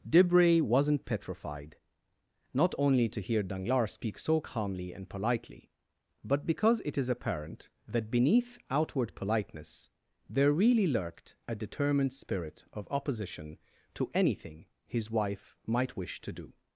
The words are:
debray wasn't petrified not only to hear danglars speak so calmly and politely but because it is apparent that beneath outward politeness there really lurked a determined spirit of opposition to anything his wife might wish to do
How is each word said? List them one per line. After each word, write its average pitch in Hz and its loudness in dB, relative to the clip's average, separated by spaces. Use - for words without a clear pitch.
debray 170 6
wasn't 139 2
petrified 76 -6
not 156 2
only 135 4
to 107 -4
hear 107 0
danglars 98 0
speak - -6
so 160 0
calmly 98 -4
and 98 -10
politely 104 -4
but 143 0
because 214 2
it 147 -2
is 127 0
apparent 87 -4
that 110 -2
beneath 131 2
outward 135 -2
politeness 101 -4
there 139 2
really 214 4
lurked 95 -4
a 117 -4
determined 139 0
spirit - -6
of 104 -8
opposition 104 -4
to - -2
anything 98 -2
his 110 -4
wife 104 -2
might 123 -2
wish 90 -6
to 101 -10
do 80 -12